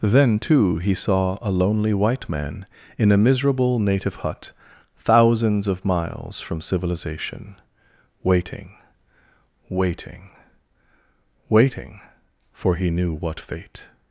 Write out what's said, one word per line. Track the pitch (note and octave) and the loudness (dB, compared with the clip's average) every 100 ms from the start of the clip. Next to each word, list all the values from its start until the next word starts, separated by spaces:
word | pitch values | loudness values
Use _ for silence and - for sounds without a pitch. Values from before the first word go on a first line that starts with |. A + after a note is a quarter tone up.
Then, | G#2 B2 C3 G#2+ | 4 4 4 2
too, | - D3+ G2 E2+ | 2 2 4 0
he | F#2+ | 0
saw | F#2 - F#2+ F#2 F#2+ | -2 0 0 0 -2
a | G#2+ | -2
lonely | F#2 F#2+ G#2+ G#2+ | 0 2 0 0
white | G2+ G#2 B2+ - | 0 0 -2 -6
man | D2+ D2 F2 F#2+ - - - | -6 -6 -8 -14 -20 -20 0
in | G#2+ | 4
a | G2+ | 6
miserable | A2+ C3 C#3 C3 B2 A#2+ | 4 4 0 0 0 2
native | G2+ G2 G2 | 0 0 -2
hut | - - - - _ - - _ _ | -4 -8 -8 -14 _ -20 -20 _ _
thousands | - A#2 A#2 A#2 A2+ G#2 G2+ | 4 6 6 4 0 0 -2
of | F#2 | -2
miles | F#2 F2 E2 D#2+ E2 - | 0 -2 -2 -8 -12 -12
from | - E2 | -8 -8
civilization, | - F2+ F2 F2 D#2 D#2 - - - G2 _ _ _ _ _ _ | -4 -2 -2 -4 -6 -8 -10 -10 -16 -20 _ _ _ _ _ _
waiting, | F2+ F2+ - - - - _ _ _ _ _ _ _ _ _ | 2 2 0 -14 -16 -20 _ _ _ _ _ _ _ _ _
waiting, | F#2 F#2 E2 - - F#2+ _ _ _ _ _ _ _ _ _ _ _ _ | -2 -2 -2 -10 -18 -20 _ _ _ _ _ _ _ _ _ _ _ _
waiting | A2 C3 - - - - _ _ _ _ | 4 4 0 -14 -18 -20 _ _ _ _
for | _ G2 | _ -2
he | E2+ F2+ | 0 0
knew | E2+ F2 | 0 -2
what | D#2 E2+ D#2+ | -2 -6 -8
fate. | - E2 - - - _ _ | -10 -12 -12 -20 -20 _ _